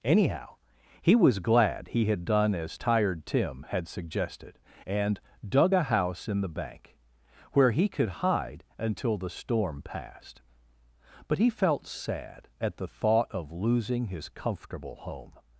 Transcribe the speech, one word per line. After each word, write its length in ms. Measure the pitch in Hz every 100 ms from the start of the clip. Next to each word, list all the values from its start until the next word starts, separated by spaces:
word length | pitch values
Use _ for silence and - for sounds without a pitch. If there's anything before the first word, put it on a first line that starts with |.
Anyhow, 520 | 120 185 160 73 60 - _ _ _ -
he 140 | -
was 240 | 233 165 98
glad 500 | 110 117 101 62 -
he 160 | 113
had 200 | 107 98
done 300 | 87 107 107
as 220 | 92 82
Tired 500 | - - 117 104 85
Tim 400 | - 131 87 67 -
had 180 | 95 85
suggested 720 | - 85 104 87 - - - _ -
and 340 | - 101 104 101 _ _ 104
dug 280 | 131 180
a 100 | 185
house 440 | 139 110 90 90 -
in 140 | 101
the 80 | 95
bank, 480 | 80 76 - - _ _ _ _ - -
where 180 | 139 127
he 160 | 110 202
could 340 | - 113 90
hide 420 | 185 135 62 - - -
until 400 | 113 104 120 104
the 120 | 92
storm 520 | - - 113 92 71
passed. 600 | - - 58 - - - _ _ _ _ _ _ _ - -
But 100 | 151
he 120 | 233
felt 380 | - 180 151 -
sad 600 | - - 85 55 - - _
at 180 | 110 -
the 100 | 92
thought 420 | _ 110 113 -
of 200 | 95 76
losing 560 | 85 110 120 107 120 113
his 220 | 87 -
comfortable 680 | - 117 98 - 87 71 62
home. 380 | - 71 53 - _